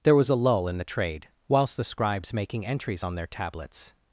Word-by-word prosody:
There 150 -1 +9
was 140 -1 +6
a - - +6
lull 120 -7 +3
in 90 0 -4
the - - -3
trade 80 -4 -4 0.2
whilst 135 -2 +4
the 120 - -1
scribes 105 -4 -1
making 105 0 -3
entries 115 -8 -3
on 90 -1 -4
their 85 -1 -6
tablets. - - -6
105 Hz, 220 wpm, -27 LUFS, 90-130 Hz, 0.2 s, There